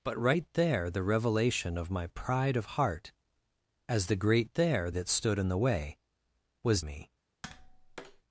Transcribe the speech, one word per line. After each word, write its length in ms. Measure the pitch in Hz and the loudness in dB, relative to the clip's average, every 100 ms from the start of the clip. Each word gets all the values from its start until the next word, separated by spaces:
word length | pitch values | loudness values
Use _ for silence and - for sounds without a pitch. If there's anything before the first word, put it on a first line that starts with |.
But 160 | - 113 | -4 0
right 260 | 120 165 - | 2 2 0
there 360 | - 170 120 87 | 0 2 2 0
the 140 | 95 | -2
revelation 720 | 92 110 117 110 120 - 90 85 | 2 2 2 2 2 0 -4 -4
of 140 | 85 | -4
my 160 | 92 85 | -4 -4
pride 500 | - - 127 135 123 | -8 -4 0 0 -2
of 80 | |
heart, 460 | 101 - 123 78 - _ _ _ _ _ _ _ - | -4 -2 0 -2 -12 _ _ _ _ _ _ _ -4
as 200 | 113 90 | -2 0
the 80 | |
great 380 | 101 101 117 110 | 0 4 4 2
there 360 | - 170 120 87 | 0 2 2 0
that 180 | 90 90 | -4 -2
stood 300 | - 113 101 | 0 0 2
in 100 | 95 | 0
the 100 | 92 | 2
way, 400 | 127 95 73 - _ _ _ _ _ _ | 0 0 -4 -12 _ _ _ _ _ _
was 180 | 120 101 | 0 0
me. 280 | 78 73 - _ _ _ - - - - - - - - _ | 0 -12 -16 _ _ _ -18 -18 -20 -20 -20 -20 -20 -20 _